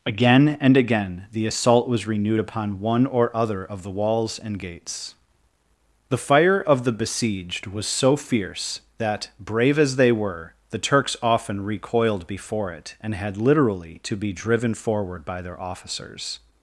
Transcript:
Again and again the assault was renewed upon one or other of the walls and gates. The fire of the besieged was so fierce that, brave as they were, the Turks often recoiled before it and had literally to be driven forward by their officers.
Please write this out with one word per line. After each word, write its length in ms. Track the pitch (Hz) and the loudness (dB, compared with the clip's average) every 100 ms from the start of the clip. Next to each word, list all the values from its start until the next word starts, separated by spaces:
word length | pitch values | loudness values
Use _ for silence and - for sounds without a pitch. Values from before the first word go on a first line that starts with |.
Again 540 | - 101 120 127 151 147 | -6 2 6 8 6 4
and 180 | 135 135 | 6 6
again 460 | 117 110 98 90 98 | 4 0 0 -6 -8
the 140 | 110 | -4
assault 420 | 110 - 123 120 120 | -2 0 4 4 4
was 200 | 117 104 | -2 -2
renewed 340 | 107 104 110 | -2 0 0
upon 420 | 107 113 104 95 | -2 -4 -6 -4
one 240 | 107 117 | -2 0
or 300 | 131 123 120 | 2 2 0
other 300 | 113 113 98 | 0 -2 -4
of 180 | 92 101 | -8 -10
the 80 | 95 | -8
walls 480 | 95 107 113 113 - | -4 0 0 -2 -6
and 160 | 107 101 | -10 -8
gates. 560 | 92 82 - - - _ _ _ _ _ _ _ _ _ _ | -10 -14 -12 -12 -12 _ _ _ _ _ _ _ _ _ _
The 100 | 127 | -6
fire 440 | - 143 175 196 | 4 4 4 2
of 200 | - 135 | 2 2
the 80 | 123 | 2
besieged 760 | 107 113 - 117 95 87 - 101 | -2 -4 -2 -2 -4 -8 -10 -8
was 200 | 101 101 | -8 -6
so 300 | - 131 143 | 0 2 2
fierce 640 | - 117 90 78 - - _ _ | 0 -2 -2 -8 -10 -10 _ _
that, 300 | 110 104 - _ | -4 -4 -8 _
brave 380 | 92 110 127 143 | -4 2 4 4
as 180 | 143 131 | 2 6
they 160 | 123 | 4
were, 400 | 113 104 85 82 _ _ | 4 0 -6 -14 _ _
the 80 | 110 | -8
Turks 380 | - 143 135 - | 2 2 2 -2
often 440 | 120 113 - 101 | 2 2 0 -6
recoiled 640 | 98 101 - 117 113 104 82 | -4 -6 -2 2 2 0 -6
before 440 | 98 - 107 98 | -12 -6 -6 -6
it 240 | 80 - - | -8 -16 -12
and 120 | 107 | -8
had 220 | 98 104 98 | -6 -6 0
literally 640 | 117 151 123 92 82 82 | 2 4 4 0 -10 -14
to 120 | - 107 | -8 -6
be 160 | 104 | -4
driven 420 | 87 113 117 117 | -6 0 0 0
forward 500 | 107 - 107 95 87 | -2 -2 -2 -4 -8
by 160 | 76 90 | -8 -8
their 200 | 90 87 | -10 -10
officers. 800 | 92 92 - - - - - - _ _ | -10 -10 -10 -12 -12 -14 -12 -14 _ _